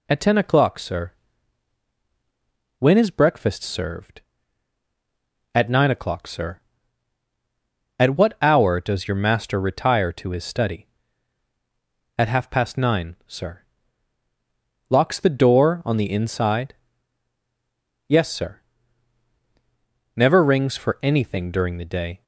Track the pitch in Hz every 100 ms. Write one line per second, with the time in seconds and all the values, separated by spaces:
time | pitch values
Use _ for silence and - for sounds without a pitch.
0 | _ 147 202 214 190 156 110 - - 87
1 | 87 _ _ _ _ _ _ _ _ _
2 | _ _ _ _ _ _ _ _ 135 202
3 | 214 - 151 - 110 - - - 82 82
4 | - - _ _ _ _ _ _ _ _
5 | _ _ _ _ _ 117 113 127 139 127
6 | 95 85 - - 82 - _ _ _ _
7 | _ _ _ _ _ _ _ _ _ -
8 | 127 139 214 - 151 147 98 87 98 98
9 | - 98 107 113 - 101 95 - 127 120
10 | 87 - 95 87 - - 107 85 _ _
11 | _ _ _ _ _ _ _ _ _ _
12 | _ - 113 127 - 131 120 - 123 104
13 | 82 - _ - 82 92 _ _ _ _
14 | _ _ _ _ _ _ _ _ _ 127
15 | 160 - 185 135 127 123 151 170 - 113
16 | 104 101 113 - 110 110 135 _ _ _
17 | _ _ _ _ _ _ _ _ _ _
18 | _ 151 156 - 85 - _ _ _ _
19 | _ _ _ _ _ _ _ _ _ _
20 | _ - 127 180 147 135 135 - - -
21 | 135 151 120 95 87 92 90 87 82 90
22 | 85 87